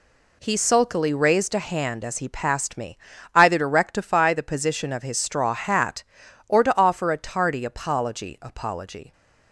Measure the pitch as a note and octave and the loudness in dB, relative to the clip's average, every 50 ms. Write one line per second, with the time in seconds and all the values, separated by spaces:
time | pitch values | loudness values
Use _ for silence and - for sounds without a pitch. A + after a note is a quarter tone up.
0 | _ _ _ _ _ _ _ _ - A3 G#3+ G3+ - - A#3 A#3 A#3+ A#3+ - F3 | _ _ _ _ _ _ _ _ -6 -4 -4 -2 0 2 4 4 4 2 0 -2
1 | D#3 D3+ D3 C#3 D3 D3+ E3+ F#3+ G3 - - G3+ - - F3+ D#3 C#3+ B2+ A#2 A2+ | 0 0 0 2 4 4 4 4 2 -2 -4 -6 -4 -4 -4 -4 -2 -4 -4 -6
2 | A#2+ A#2+ A#2 - B2+ B2+ - - - D3 C#3 C#3 - - - - A2+ D#2+ - _ | -8 -10 -8 -8 -10 -10 -10 -4 -2 -2 -2 -2 -4 -8 -8 -10 -12 -12 -14 _
3 | - - - - - - _ E3+ F3 F3 F3 D#3+ D3+ C#3 C#3 D#3 - - - G#3 | -20 -20 -20 -20 -20 2 _ 8 8 8 6 2 0 2 2 2 2 2 -4 -6
4 | F#3 - F#3+ E3+ D#3+ D#3+ E3+ D#3 - - D#3 C#3 D3 D#3 D3+ - - C#3+ C3+ A#2+ | -4 0 2 2 4 2 2 -2 -4 -4 -6 -2 -2 -2 -2 -2 -6 -6 -6 -6
5 | B2 C3+ A#2 - - - - D3 B2+ A2+ A#2 - - - G3+ F3+ A#2+ G2 - - | -6 -6 -6 -6 -6 -4 -2 0 0 0 -2 -4 -2 0 0 2 0 0 -4 -14
6 | - _ _ - - - - _ _ _ G#3 A3 A#3+ C4 - - F#3+ F#3 F3+ - | -18 _ _ -20 -20 -20 -20 _ _ _ 2 4 4 4 4 4 4 4 2 0
7 | F#3 E3+ D#3 D3+ - - - F#3+ F3+ F3 C#3+ B2+ A#2+ A#2+ _ - - E3 D3 B2+ | -2 -2 -2 -2 -6 -8 -2 0 0 0 0 -2 -6 -8 _ -8 -6 -2 -2 -2
8 | A#2+ A#2+ A2+ - G#2 F#2 - _ - A2 _ - - A2 F#2+ F2 F#2 F#2 - E2+ | -2 -4 -6 -8 -12 -12 -14 _ -18 -18 _ -10 -8 -8 -8 -8 -10 -12 -16 -18
9 | - - _ _ _ _ _ _ _ _ | -18 -20 _ _ _ _ _ _ _ _